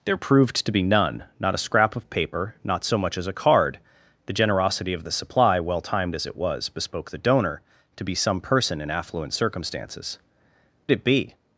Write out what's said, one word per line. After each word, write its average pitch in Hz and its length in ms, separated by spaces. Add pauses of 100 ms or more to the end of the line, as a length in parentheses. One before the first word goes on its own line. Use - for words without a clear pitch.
There 98 140
proved 135 480
to - 60
be 98 100
none 92 440 (140)
not 95 140
a - 60
scrap 110 360
of - 140
paper 87 540
not 92 200
so 113 140
much 92 220
as 87 80
a 95 100
card! 92 400 (480)
The 98 80
generosity 98 600
of 82 100
the 82 80
supply 107 480
well 87 220
timed 90 340
as 78 100
it - 100
was 78 340
bespoke - 420
the 73 80
donor 110 420 (360)
to - 60
be 92 120
some 95 260
person 104 400
in 73 80
affluent 80 420
circumstances. - 840 (720)
It 113 140
be? 127 300 (240)